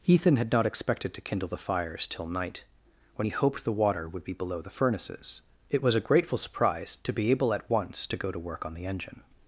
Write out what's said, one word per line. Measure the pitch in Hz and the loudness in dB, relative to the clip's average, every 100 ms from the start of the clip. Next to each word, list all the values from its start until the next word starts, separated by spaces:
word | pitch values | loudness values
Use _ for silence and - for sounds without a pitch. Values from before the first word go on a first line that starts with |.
Ethan | - 175 180 131 | 6 6 8 4
had | 117 | 4
not | 120 | 2
expected | 110 - - 113 92 | 2 0 -2 -2 -4
to | - | -8
kindle | - 101 92 | -6 -4 -4
the | 87 | -6
fires | - 90 82 82 - | -2 -2 -2 -6 -6
till | - | -6
night, | 85 90 90 - - _ _ _ _ - | -4 -4 -6 -8 -20 _ _ _ _ -4
when | |
he | 107 | -2
hoped | - 143 - | 2 0 2
the | - | -4
water | 107 104 90 82 | 2 2 2 -6
would | 90 | -8
be | 87 | -8
below | 90 90 87 | -6 -4 -6
the | 78 - | -8 0
furnaces. | 127 107 - - - - _ _ _ | 0 2 -4 -6 -6 -6 _ _ _
It | 139 | 0
was | 127 | 4
a | 113 | 2
grateful | - 156 156 117 | 4 2 4 -2
surprise | - - 110 82 90 - | -2 0 0 0 -6 -6
to | - | -4
be | 110 107 | -2 2
able | 131 123 | 2 2
at | 101 - | 0 0
once | 113 82 - - | -2 0 -4 -4
to | 90 | -4
go | 95 | -4
to | 87 | -6
work | 85 80 | -8 -8
on | 80 | -8
the | 82 90 | -6 -6
engine. | 95 - - - _ | -6 -8 -16 -20 _